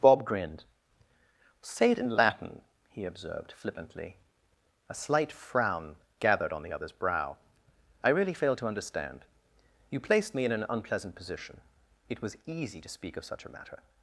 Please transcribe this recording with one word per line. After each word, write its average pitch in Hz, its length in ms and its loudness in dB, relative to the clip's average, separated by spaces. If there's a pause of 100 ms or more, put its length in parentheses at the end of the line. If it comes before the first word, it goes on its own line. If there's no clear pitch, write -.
Bob 135 240 10
grinned. 90 400 -4 (960)
"Say - 300 4
it - 80 2
in 127 100 -2
Latin," - 540 2 (260)
he 101 160 -8
observed 82 480 -8
flippantly. - 640 -10 (720)
A - 60 -8
slight 147 380 0
frown 87 640 -2 (240)
gathered 92 320 4
on 76 100 -4
the 82 100 -8
other's 78 200 -6
brow. 82 440 -2 (680)
"I 127 60 6
really 185 220 2
fail 139 240 0
to 117 120 -4
understand. 76 560 -6 (680)
You 139 80 -4
placed 214 360 2
me 131 100 0
in 117 80 2
an 107 160 -2
unpleasant 104 480 -4
position. - 440 -12 (480)
It 120 140 -6
was 104 140 -8 (100)
easy 139 340 -8
to - 80 -18
speak - 280 -10
of - 80 -8
such - 200 -12
a - 60 -14
matter." - 320 -18 (200)